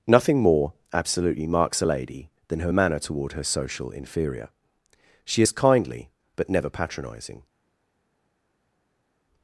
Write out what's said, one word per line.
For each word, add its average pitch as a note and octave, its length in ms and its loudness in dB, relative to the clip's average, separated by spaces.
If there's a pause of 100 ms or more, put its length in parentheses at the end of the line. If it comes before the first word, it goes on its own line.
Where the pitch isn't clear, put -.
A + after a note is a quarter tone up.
Nothing B2+ 340 6
more D#2 320 4 (180)
absolutely E2+ 540 -2
marks E2+ 360 0
a F#2+ 40 0
lady C#2 480 -4 (180)
than E2 120 -4
her F2 120 -2
manner F2 280 2
toward C#2+ 340 -6
her D2 100 -8
social C2 480 -6
inferior. C2 580 -6 (760)
She - 180 2
is A2 120 6
kindly A2+ 580 2 (260)
but E2+ 140 -4
never E2 180 0
patronizing. A#1 760 -10 (2000)